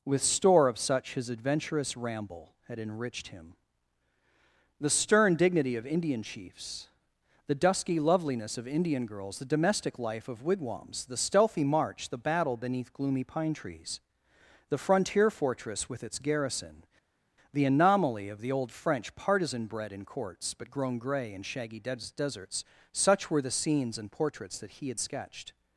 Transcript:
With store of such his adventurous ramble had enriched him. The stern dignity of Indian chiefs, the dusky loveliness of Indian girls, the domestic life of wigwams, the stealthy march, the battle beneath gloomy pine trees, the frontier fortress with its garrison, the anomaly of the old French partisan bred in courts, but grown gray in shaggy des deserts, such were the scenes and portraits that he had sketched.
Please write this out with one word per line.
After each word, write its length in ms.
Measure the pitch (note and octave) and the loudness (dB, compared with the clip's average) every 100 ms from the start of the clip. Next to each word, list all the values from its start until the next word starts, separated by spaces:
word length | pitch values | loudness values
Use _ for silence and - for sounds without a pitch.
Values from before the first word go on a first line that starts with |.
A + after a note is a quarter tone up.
With 200 | - C3+ | 0 2
store 440 | - - G3 F3 C3 | 2 4 8 8 8
of 120 | A2 | 2
such 340 | - C3 - | -2 -2 -2
his 160 | - A#2+ | -6 -6
adventurous 640 | A2+ B2 D3+ - D#3 C3+ | -4 -2 -2 0 -4 -4
ramble 600 | B2 A#2+ A2 G2+ E2+ D#2 _ - | -6 -6 -6 -8 -12 -16 _ -12
had 120 | A2+ | -8
enriched 480 | A2 G#2+ A#2+ - - | -8 -6 -8 -8 -14
him. 260 | F#2 E2 - _ _ _ _ _ _ _ _ _ _ _ _ | -16 -18 -20 _ _ _ _ _ _ _ _ _ _ _ _
The 100 | C#3+ | 0
stern 460 | - - G#3+ G#3+ | 0 4 6 6
dignity 400 | E3 F3+ F3 C3 | 6 4 4 0
of 100 | A#2 | -4
Indian 380 | A#2+ D#3+ E3 A#2+ | -2 -2 0 -2
chiefs, 640 | G#2+ A2+ F2+ - - - - _ _ _ _ _ | -4 -12 -14 -14 -12 -12 -16 _ _ _ _ _
the 80 | - | -6
dusky 460 | C#3+ F3+ F#3+ - E3 | 2 4 2 0 2
loveliness 580 | D3+ F#3 D#3 B2 G#2+ - | 4 4 2 -4 -4 -8
of 100 | A#2 | -2
Indian 380 | D3+ F3 C3+ | 0 2 0
girls, 320 | A#2 G#2 G2 - | -2 -6 -8 -8
the 80 | |
domestic 540 | C3 D3+ E3+ G#3 D3 - | -2 2 2 2 -4 -4
life 280 | A2+ A2 A#2+ | -4 -4 -8
of 140 | A2+ | -6
wigwams, 640 | C#3+ G3 C3 F#2+ - - | -2 -2 -2 -8 -10 -12
the 120 | - B2 | -8 -4
stealthy 460 | - G3 A3 - | 4 6 6 4
march, 460 | C#3 D#3 A#2 - - | 4 4 2 -4 -8
the 80 | B2+ | -4
battle 400 | D3+ E3+ D#3 A#2 | 0 0 0 -2
beneath 360 | B2 B2+ A#2+ | -2 -4 -6
gloomy 300 | - C#3 C3+ | -4 0 0
pine 300 | B2+ E3 D#3+ | -2 -2 -2
trees, 460 | D3+ G2 D#2+ - - _ _ _ _ _ _ _ | -2 -6 -12 -10 -12 _ _ _ _ _ _ _
the 80 | F2+ | -2
frontier 520 | - F#3+ F#3 G3+ A3 | 4 4 4 4 2
fortress 580 | - C#3 A#2 A#2 G2+ - | 2 -2 -2 -6 -8 -8
with 160 | A#2+ | -8
its 140 | A2+ - | -10 -6
garrison, 680 | C#3+ D3+ C3+ - E2+ D2+ - _ _ _ _ _ _ | -2 0 -2 -4 -10 -18 -20 _ _ _ _ _ _
the 140 | C#3+ C#3 | 2 4
anomaly 640 | C#3 F3+ G3+ D#3 G#2+ G2+ | 6 6 6 2 -2 -8
of 100 | G#2 | -8
the 120 | A#2+ | -4
old 200 | C3+ B2 | -2 -4
French 420 | - E3+ C3+ - - | -4 0 0 -2 -6
partisan 500 | - G3+ E3 A#2+ A2 | 0 2 2 -2 -4
bred 260 | A2 G#2+ | -6 -6
in 140 | G2 F#2+ | -8 -10
courts, 480 | - G#2 E2+ - | -8 -8 -8 -10
but 160 | - - | -10 -10
grown 280 | C#3 C3 B2 | -4 -4 -4
gray 360 | B2 C#3 A#2 | -2 -4 -4
in 80 | F#2+ | -10
shaggy 380 | G2+ C#3 A2+ A2 | -10 -8 -8 -8
des 320 | A#2+ B2+ G#2+ - | -8 -8 -10 -4
deserts, 480 | C#3+ G#2+ F#2 - - _ _ | -4 -4 -10 -10 -10 _ _
such 380 | - - G3 - | 2 4 4 2
were 120 | D3+ | 0
the 80 | B2+ | 0
scenes 480 | - E3 D3 A#2+ A2 | -2 2 2 0 -6
and 140 | G#2 | -12
portraits 460 | - D3+ - G2 - | -4 -4 -4 -12 -12
that 100 | G#2 | -14
he 180 | - C#3 | -10 -8
had 120 | A#2 | -6
sketched. 560 | - C3+ F#2+ - - _ _ | -6 -8 -10 -14 -18 _ _